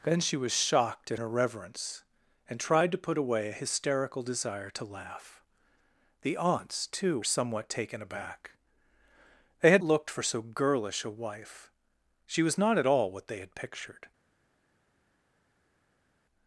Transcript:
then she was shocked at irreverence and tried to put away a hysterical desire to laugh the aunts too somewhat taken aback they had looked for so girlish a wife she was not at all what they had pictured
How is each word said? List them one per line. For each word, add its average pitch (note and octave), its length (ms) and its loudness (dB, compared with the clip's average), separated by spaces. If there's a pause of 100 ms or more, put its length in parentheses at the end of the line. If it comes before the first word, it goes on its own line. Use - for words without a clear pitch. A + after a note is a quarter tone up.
then E3 160 4
she E3 180 0
was B2+ 140 -2
shocked - 600 2
at A2 80 -2
irreverence A2+ 840 -2 (460)
and A#2+ 100 -8
tried D#3+ 320 4
to F3+ 60 -2
put E3 200 -2
away A#2 320 0
a G2+ 40 -8
hysterical C3+ 720 -2
desire G#2+ 480 -6
to - 120 -10
laugh F#2+ 580 -14 (800)
the D3+ 160 -2
aunts - 500 -2
too E3+ 360 -2
somewhat A#2+ 460 -2
taken A2 320 -6
aback G2 500 -12 (1120)
they E3+ 100 10
had F#3 120 6
looked D#3 260 2
for - 140 -8
so - 180 -2
girlish A#2 640 -2
a A2+ 60 -6
wife G#2+ 600 -12 (540)
she - 180 0
was D#3+ 140 2
not G#3 220 4
at B2+ 80 4
all B2 240 6
what F#2+ 160 -12
they G#2 140 -8
had F#2 140 -16
pictured - 520 -12 (2500)